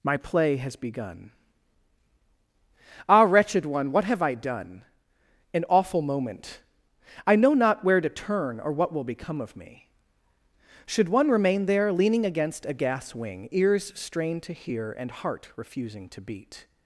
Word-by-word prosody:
My 140 0 +1
play 155 -3 +1
has 135 0 -8
begun. 115 -8 -11 1.8
Ah, 210 +4 +10
wretched 205 -3 +4
one! 140 -2 -3
what 205 +7 +2
have 240 +2 -1
I 130 - +1
done? 115 -7 -9 0.7
An 170 0 -1
awful 185 -1 +3
moment! 140 -3 -6 0.7
I 205 - +8
know 260 +7 +6
not 225 -8 +3
where 185 0 +5
to 155 - -2
turn, 165 - -5
or 150 +5 -4
what 170 +3 -1
will 150 -3 -4
become 130 +6 -8
of - - -12
me. - - -21 1.0
Should 220 -7 0
one 270 +8 +3
remain 200 -4 +3
there, 200 +1 +2
leaning 210 +5 +2
against 160 -4 -3
a 145 - -5
gas 130 -1 -4
wing, 110 -4 -11
ears 200 +1 +1
strained 165 -6 -5
to 175 - -10
hear, 115 -8 -8
and 125 +2 -10
heart - - -8
refusing 105 -7 -11
to - - -17
beat? 95 0 -15
165 Hz, 155 wpm, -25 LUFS, 130-200 Hz, 1.8 s, Ah